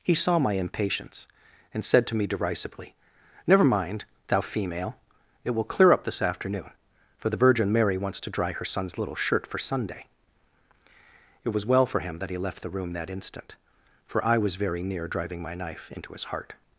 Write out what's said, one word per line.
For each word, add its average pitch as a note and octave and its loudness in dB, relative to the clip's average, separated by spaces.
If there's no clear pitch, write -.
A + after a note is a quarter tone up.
He F3 4
saw F3 4
my A2+ 2
impatience, - -4
and G#2+ -2
said B2 6
to - -4
me G#2+ 2
derisively, F#2 -4
'Never F3 6
mind, G2+ 2
thou G2 4
female, F#2+ -4
it B2+ -2
will A2+ 0
clear F#3 6
up - 4
this - -2
afternoon, F#2+ -2
for - -2
the G2+ 0
Virgin A#2 6
Mary G#2 4
wants G2 -4
to - -8
dry F#2 -2
her - -8
son's F#2 -4
little F2+ -4
shirt - 0
for - -8
Sunday!' B2 -4
It A#2 0
was G#2 -2
well B2+ 4
for - -2
him E2 -6
that F#2 -8
he F2+ -4
left F2+ -6
the F2+ -8
room F2+ -6
that E2+ -6
instant, - -10
for - -2
I A#2 2
was G2+ 0
very F2+ -2
near F2+ -4
driving F2 -6
my E2 -8
knife E2+ -10
into - -12
his - -10
heart!" - -8